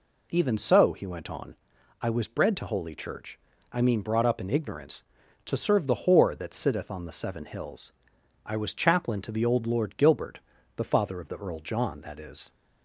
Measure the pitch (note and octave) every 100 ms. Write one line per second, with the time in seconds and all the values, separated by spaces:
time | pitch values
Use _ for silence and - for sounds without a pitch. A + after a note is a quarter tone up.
0 | _ _ _ E3+ C#3 A2 - F#3+ A#2 -
1 | F#2+ F2 - D2+ C#2+ - _ _ _ _
2 | A#2 A#2 A2 - F#3+ G3+ F#2 G#2 E2 D2+
3 | - C#2+ - - _ _ _ B2 B2 A2+
4 | G2+ A2+ A#2+ - F#2+ C#3+ C3 D#2+ C#2 -
5 | _ _ _ _ - C3 - G#3 C#3 A#2
6 | - F3+ G#2+ D2 F2+ - C#3+ A2 - F#2+
7 | F2 - G2+ E2+ D2+ G2+ D2 D2 - _
8 | _ _ _ _ - A2 G#2 - E3 F3
9 | - G#2 G2+ A2 A#2 B2 A2+ A#2 G#2 -
10 | D3 C#3+ - - _ _ _ - A#2 B2+
11 | G#2 F2+ D#2 E2+ G2 D#2+ D#2 A2 A2+ D2+
12 | D2 D2 D2+ B1+ - _ _ _